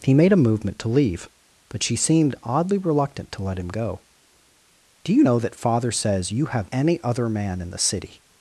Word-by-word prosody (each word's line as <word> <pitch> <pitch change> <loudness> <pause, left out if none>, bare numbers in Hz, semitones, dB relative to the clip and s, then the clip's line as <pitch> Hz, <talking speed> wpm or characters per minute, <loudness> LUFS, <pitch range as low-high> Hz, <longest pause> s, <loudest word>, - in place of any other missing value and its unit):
He 135 - +4
made 175 +8 +7
a 160 - +6
movement 105 -3 -2
to 115 - -4
leave, 115 -8 0 0.4
but - - -5
she 120 - +1
seemed 145 +3 +3
oddly 175 +7 0
reluctant 145 -7 -2
to 100 - -9
let 95 -1 -5
him 90 - -8
go. 100 0 -6 1.0
"Do 175 +3 0
you 300 +6 +7
know 120 - +5
that 120 - -5
father 120 0 -1
says 100 -4 -1
you 140 +9 -1
have 115 -8 -5
any 155 +6 +1
other 120 -1 -2
man 100 -4 -4
in 90 - -11
the 95 - -12
city?" - - -1
120 Hz, 205 wpm, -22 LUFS, 105-150 Hz, 1.0 s, made